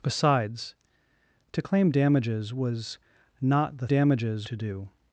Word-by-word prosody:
Besides, 125 -6 +1 0.8
to - - -3
claim 185 +3 +3
damages 125 -6 +1
was 120 -4 -4 0.4
not 140 +2 +1
the 125 - -5
damages 115 -6 +1
to 115 +2 -8
do. 100 -3 -8
125 Hz, 115 wpm, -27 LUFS, 110-140 Hz, 0.8 s, claim